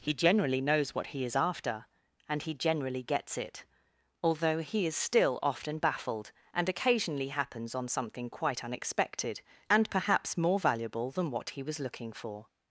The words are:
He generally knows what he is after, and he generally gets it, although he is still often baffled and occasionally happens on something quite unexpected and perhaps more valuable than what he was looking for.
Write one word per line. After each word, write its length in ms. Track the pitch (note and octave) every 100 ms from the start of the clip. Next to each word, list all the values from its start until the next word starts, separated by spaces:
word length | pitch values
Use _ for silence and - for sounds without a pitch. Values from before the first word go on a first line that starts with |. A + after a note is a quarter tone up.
He 140 | -
generally 460 | C#3 E3+ G#3+ C#3+ C3
knows 340 | C#3 D3+ C#3+
what 120 | A2+ -
he 180 | C#3
is 100 | B2
after, 500 | C3+ E3+ - C3+ A2 - _ _ _ -
and 140 | D3+
he 140 | D#3+
generally 480 | D3 E3 D#3+ C3 B2+
gets 340 | B2 C#3+ - -
it, 280 | - - - _ _ _ _ _
although 340 | E3 D#3 D#3+ D#3+
he 300 | D#3 A3 E3+
is 80 |
still 420 | D#3 - A#3+ D#3+ B2
often 340 | C#3+ C3 - D#3
baffled 540 | D#3 - - A2 G#2+ _ _
and 120 | - F3
occasionally 600 | F3+ C4 A#3+ - C#3+ C3+
happens 480 | C#3+ C3+ A#2 A#2
on 120 | C3 B2
something 400 | - A#2 B2 A#2+
quite 360 | - D#3 B2
unexpected 760 | A#2+ B2 - - - - B2 G#2+ _ - _
and 220 | G#3+ A3
perhaps 480 | G3 F#3+ G3 - -
more 200 | E3 F#3+
valuable 520 | D#3 A#2 A2+ A#2 B2
than 180 | C#3 E3
what 220 | A#2 -
he 100 | -
was 180 | C3+ D3
looking 340 | C3 - A2+
for. 340 | - A#2 G#2 G#2+ _ _